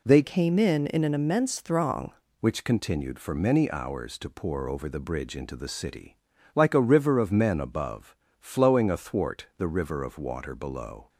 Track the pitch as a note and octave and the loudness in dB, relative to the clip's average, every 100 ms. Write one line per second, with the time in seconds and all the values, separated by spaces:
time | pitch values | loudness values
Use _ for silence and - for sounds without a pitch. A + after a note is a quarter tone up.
0 | A2+ D3 C#3+ F#3 E3+ F3 F3+ D3+ C#3+ E3 | 8 6 6 0 2 4 4 2 0 0
1 | D3+ D3 D3 G#3 C4 - - E3 D3+ - | 0 0 0 0 -2 -6 -2 0 0 -2
2 | C2+ _ _ _ A2+ - - A#2 - D#2+ | -8 _ _ _ -2 0 -2 -2 0 -4
3 | C2 B1+ - D2 G2+ D3+ D3+ D2+ B1+ C2+ | -4 -8 -6 -2 2 2 2 -2 -6 -8
4 | A#1 - D#2+ - F2+ C#2 C2 C#2 D2 D2 | -10 -12 -14 -8 -6 -4 -4 -6 -6 -8
5 | C2+ D#2+ B1 C#2+ B1+ B1+ C#2 - E2+ - | -4 -4 -4 -8 -10 -10 -10 -8 -8 -10
6 | - _ _ _ _ - D#3 C#3+ A#2 D3 | -18 _ _ _ _ 0 4 4 6 6
7 | C#3+ C3 G2+ G2+ A2 E2 C2 D2+ C2+ G#1+ | 6 2 4 4 4 0 -2 -4 -6 -8
8 | - _ _ _ - - C3 C3 G#2+ E2+ | -16 _ _ _ -8 4 4 6 2 0
9 | - G#2 D#2 - - _ F2+ F2 D#2+ D2+ | -2 -4 -4 -6 -16 _ -4 -2 -4 -6
10 | C2 D2+ C2+ B1+ C#2 A#1+ C#2 B1+ A1+ A1 | -6 -8 -8 -8 -10 -10 -8 -8 -12 -16
11 | - | -20